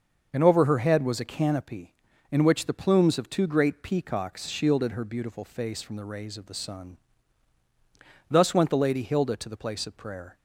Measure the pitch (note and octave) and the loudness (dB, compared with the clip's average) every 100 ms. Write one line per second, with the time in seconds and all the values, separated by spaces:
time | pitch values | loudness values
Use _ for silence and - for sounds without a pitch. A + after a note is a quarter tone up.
0 | _ _ _ C3+ E3+ E3+ C#3+ C#3 C#3+ D#3 | _ _ _ 4 6 6 4 2 4 2
1 | B2+ A#2+ A#2+ - D3+ D3 - G#2 E2+ _ | 2 -4 -8 -2 0 0 -6 -14 -14 _
2 | _ _ _ C#3+ D#3 E3 - - - F#3+ | _ _ _ 2 4 2 -2 -4 4 6
3 | E3+ C#3+ A2+ - F#3 D3+ C#3+ - - F#3 | 6 2 -4 -2 0 2 2 -2 -4 -4
4 | - G#2+ F#2 - - - D3+ C#3 B2+ G#2 | -2 -6 -6 -10 -10 -2 2 2 0 -4
5 | A2 A#2 A#2 A2 G#2 - A2+ G#2+ - G#2 | -6 -6 -8 -10 -12 -8 -8 -8 -10 -10
6 | G2+ G#2 G#2+ G#2 F#2+ F#2+ - F#2+ F2+ F2+ | -10 -10 -12 -14 -14 -12 -12 -12 -16 -20
7 | _ _ _ _ _ _ _ _ _ _ | _ _ _ _ _ _ _ _ _ _
8 | - - _ D#3 F3+ F#3+ D#3+ C#3 C#3 C3 | -20 -20 _ 2 4 2 2 2 0 -2
9 | A2+ D3 C3 G#2+ A2+ G#2+ A#2 G#2+ - - | -2 -2 0 -4 -8 -10 -10 -8 -10 -12
10 | A2 F#2+ F2+ _ | -12 -12 -14 _